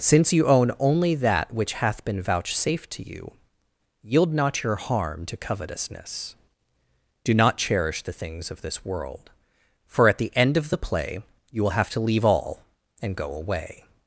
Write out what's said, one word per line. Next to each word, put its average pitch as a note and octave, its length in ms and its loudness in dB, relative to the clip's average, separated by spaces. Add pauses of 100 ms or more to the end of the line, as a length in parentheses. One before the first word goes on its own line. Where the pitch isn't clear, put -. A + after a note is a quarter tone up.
Since D#3 320 4
you D#3+ 140 4
own B2+ 320 6
only E3 340 2
that A#2 400 0
which A2 200 -2
hath - 300 -2
been G2 200 -4
vouchsafed F#2+ 720 -2
to - 140 -12
you, - 260 -14 (680)
yield D#3 300 2
not C#3+ 320 0
your A2 120 0
harm E2+ 500 -4
to - 100 -8
covetousness. - 1000 -8 (880)
Do A#2 80 4
not A2+ 240 4
cherish E2+ 440 -2
the F2+ 120 -10
things E2 360 -10
of - 120 -12
this - 240 -10
world, D2+ 440 -8 (560)
for A#2 220 6
at G2+ 100 4
the A2 160 -2
end C3 220 4
of D#3 140 0
the - 80 -2
play - 440 -4 (300)
you A2 100 -2
will G2+ 100 2
have G#2 200 0
to A#2 100 -4
leave A2 240 2
all F#2+ 400 2 (380)
and G2 140 -4
go C#2+ 180 -6
away. D#2+ 520 -6 (200)